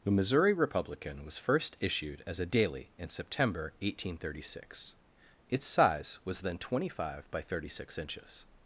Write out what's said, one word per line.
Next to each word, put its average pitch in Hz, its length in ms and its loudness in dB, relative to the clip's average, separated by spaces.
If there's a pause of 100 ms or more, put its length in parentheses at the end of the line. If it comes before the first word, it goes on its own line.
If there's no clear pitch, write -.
"The 101 80 2
Missouri 123 400 6
Republican" 80 720 -2
was - 140 -6
first - 420 2
issued 76 460 -2
as 85 140 -4
a 90 60 2
daily 87 520 2
in 85 120 -8
September, 85 720 0
eighteen 95 360 -2
thirty - 460 -6
six. - 320 -10 (520)
Its - 200 0
size 85 580 4
was 92 160 -2
then 90 160 -2
twenty 147 320 -2
five 73 400 -6
by 80 140 -4
thirty 78 260 -4
six - 300 -6
inches. - 480 -10 (180)